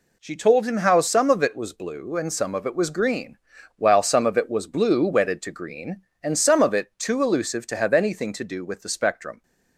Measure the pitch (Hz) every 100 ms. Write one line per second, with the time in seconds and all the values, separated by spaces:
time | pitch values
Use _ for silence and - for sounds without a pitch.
0 | _ _ - 156 214 247 233 226 190 180
1 | 156 220 269 233 139 - 107 - 90 73
2 | 95 165 160 - 95 95 95 180 165 160
3 | 247 190 - - _ - - _ 107 101
4 | - 127 117 110 - 113 87 147 226 131
5 | 180 117 95 90 - 87 82 71 104 196
6 | _ _ 151 156 - 311 151 101 - _
7 | - 247 269 156 110 117 120 117 110 143
8 | 208 175 110 101 107 92 90 95 98 -
9 | 107 - 71 52 _ _ _